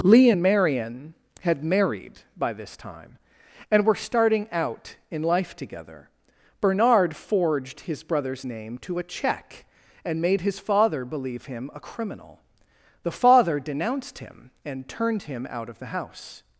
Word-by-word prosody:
Lee 235 +6 +10
and 195 -7 +4
Marion 150 - +1 0.3
had 170 -5 0
married 190 +5 0 0.2
by - - -1
this - - -13
time, - - -16 0.5
and 210 -1 +5
were 220 -1 +5
starting 220 -1 +2
out 170 -4 -4 0.2
in 155 -1 -4
life 175 +1 0
together. - - -13 0.5
Bernard 195 -5 +4
forged 155 -10 -1
his 160 -4 -7
brother's 135 -5 -3
name 115 -1 -8
to 175 +5 -5
a - - -4
check, 180 - -5 0.4
and 160 -1 -3
made 180 +2 +2
his 200 0 -2
father 205 - +2
believe 130 -2 -7
him 130 0 -8
a 150 - -12
criminal. 220 +7 -10 0.6
The - - -2
father 245 - +6
denounced 220 - -4
him 125 - -16
and 135 -2 -8
turned 230 -3 -2
him 130 -3 -7
out 115 0 -7
of 115 - -15
the - - -11
house. - - -9
170 Hz, 150 wpm, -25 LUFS, 135-210 Hz, 0.6 s, Lee